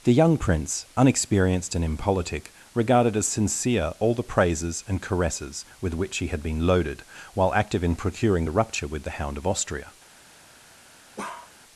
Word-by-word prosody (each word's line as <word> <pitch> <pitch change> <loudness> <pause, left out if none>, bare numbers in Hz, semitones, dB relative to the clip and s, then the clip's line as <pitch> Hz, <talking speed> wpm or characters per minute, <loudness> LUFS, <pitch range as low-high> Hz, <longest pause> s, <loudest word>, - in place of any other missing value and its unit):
The 120 - +6
young 160 +2 +6
prince, 80 - -1
unexperienced 95 -8 +3
and 85 -1 -1
impolitic, 85 0 -3 0.2
regarded 120 -1 +4
as 105 - +2
sincere 115 +3 0
all 115 +2 +2
the 120 - -3
praises 85 -4 0
and 95 -3 -3
caresses 90 -3 -3 0.2
with 95 -3 -4
which 95 +4 -4
he - - -2
had - - -6
been 80 0 -3
loaded 90 -3 +1 0.3
while 95 0 +2
active 105 -2 +1
in 85 -1 +1
procuring 90 0 0
the 80 - -3
rupture 110 -4 0
with 75 -1 -8
the - - -8
hound 70 0 -7
of 75 - -12
Austria. - - -3
95 Hz, 160 wpm, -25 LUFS, 85-110 Hz, 0.3 s, The